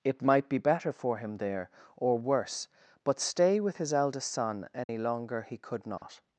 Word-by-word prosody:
It 135 -1 -1
might 135 +1 +6
be 135 - +2
better 155 +3 +3
for 125 -4 -2
him 105 -2 -8
there 95 -3 -4 0.3
or 125 -1 +3
worse, 125 -1 0 0.4
but 140 -1 +1
stay 180 +7 +5
with 200 -4 -1
his 160 -4 -2
eldest 140 -2 +1
son 105 -5 -3
any 120 -2 -6
longer 120 0 -2
he - - -11
could - - -8
not. - - -10
130 Hz, 190 wpm, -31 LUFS, 115-140 Hz, 0.4 s, might